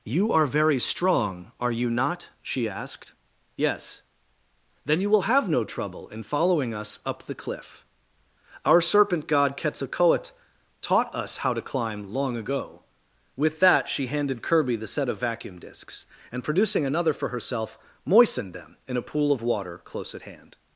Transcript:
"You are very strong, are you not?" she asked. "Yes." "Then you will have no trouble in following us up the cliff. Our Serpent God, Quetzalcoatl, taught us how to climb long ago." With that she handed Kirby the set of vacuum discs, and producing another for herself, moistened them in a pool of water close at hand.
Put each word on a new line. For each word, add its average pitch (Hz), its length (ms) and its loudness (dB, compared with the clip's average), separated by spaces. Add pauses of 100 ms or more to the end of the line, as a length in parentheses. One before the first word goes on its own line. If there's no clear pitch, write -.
"You 180 280 0
are 156 160 4
very 151 320 2
strong, 107 800 0
are 123 120 -2
you 120 200 -2
not?" 135 380 -2 (120)
she 120 260 -2
asked. 107 460 -8 (420)
"Yes." 139 460 -2 (840)
"Then 156 160 0
you 202 120 0
will 208 120 4
have 240 240 2
no 139 160 2
trouble 92 460 -6
in 110 140 -10
following 147 500 0
us 107 320 -4
up 131 180 -6
the 139 120 -6
cliff. - 500 -10 (800)
Our 165 160 8
Serpent 180 460 4
God, 143 300 2
Quetzalcoatl, 147 760 0 (500)
taught 220 320 0
us 113 240 -4
how 127 160 0
to 113 80 -2
climb 107 500 -4
long 127 240 -2
ago." 110 460 -6 (540)
With 151 240 0
that 165 300 4
she 135 180 -2
handed 135 340 -2
Kirby 143 340 2
the 107 120 -6
set 135 220 0
of 107 100 -4
vacuum 110 400 -6
discs, - 480 -10 (240)
and 123 120 -6
producing 165 420 2
another 156 280 0
for 131 160 -4
herself, 117 480 -4 (260)
moistened 135 520 4
them 80 220 -14 (100)
in 127 100 -2
a 123 100 -4
pool 147 240 0
of 120 120 0
water 98 340 -2
close - 380 -8
at 92 80 -12
hand. 80 340 -18 (180)